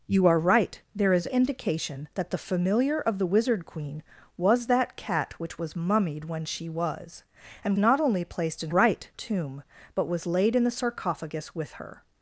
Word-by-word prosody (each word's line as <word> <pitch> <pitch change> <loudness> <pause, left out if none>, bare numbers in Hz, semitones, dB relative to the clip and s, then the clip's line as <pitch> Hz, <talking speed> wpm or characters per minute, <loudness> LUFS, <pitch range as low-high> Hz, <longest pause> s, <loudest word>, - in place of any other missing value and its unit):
"You 190 -2 +4
are 165 -2 +7
right! 190 +8 +3
There 195 -2 +3
is 175 -1 +2
indication 165 - -1
that 185 -3 -4
the - - -1
Familiar 220 +12 +1
of 225 -7 -1
the 190 - +1
Wizard 215 -1 +2
Queen 150 -1 -9 0.4
was 230 +7 +3
that 250 0 +2
cat 160 -7 -2
which 165 0 -8
was 165 -2 -6
mummied 170 -4 0
when 160 -1 -5
she 165 +1 -5
was, 165 +1 -5 0.4
and 200 -1 +1
not 230 +7 +5
only 235 - +2
placed 165 -2 -4
in 160 - -6
right 185 +6 +3
tomb, 145 - -5 0.3
but - - 0
was 175 0 -3
laid 190 +7 +2
in 245 - +4
the 245 - +3
sarcophagus 175 - -4
with 160 -3 -6
her. - - -14
180 Hz, 180 wpm, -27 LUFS, 165-225 Hz, 0.4 s, are